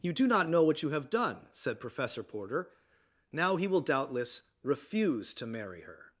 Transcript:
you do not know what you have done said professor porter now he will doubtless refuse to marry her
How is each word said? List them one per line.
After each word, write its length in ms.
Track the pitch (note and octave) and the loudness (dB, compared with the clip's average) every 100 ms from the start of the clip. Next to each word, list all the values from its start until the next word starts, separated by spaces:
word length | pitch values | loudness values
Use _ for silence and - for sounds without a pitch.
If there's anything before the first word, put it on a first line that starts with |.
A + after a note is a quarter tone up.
you 100 | F3 | -2
do 140 | E3+ C4 | 2 4
not 220 | A3 E3 | 4 4
know 140 | E3+ | 6
what 180 | D#3+ D#3 | 6 4
you 80 | D3+ | 0
have 220 | D3+ C3+ | -2 -2
done 360 | A3+ G#3 G2+ - | 0 0 -4 -14
said 280 | - C3+ A2+ | -6 -6 -4
professor 440 | B2 - B2+ - | -8 -4 -4 -4
porter 480 | - G#2+ G2 C#3+ F3+ _ _ _ _ _ _ | -6 -10 -4 -4 -6 _ _ _ _ _ _
now 260 | D3 F3+ F#3 | 0 2 2
he 100 | F#3+ | 2
will 140 | F#3 | 2
doubtless 600 | D3+ C3+ C3+ B2 A#2+ - _ _ | 2 0 0 -2 -4 -6 _ _
refuse 680 | C3 D#3 - G#3+ G#3 A#2+ - | -4 -4 -2 0 2 0 -4
to 100 | - | -8
marry 360 | A#2 A2+ G2+ F2 | -8 -8 -10 -12
her 280 | E2 D#2 - _ | -16 -20 -20 _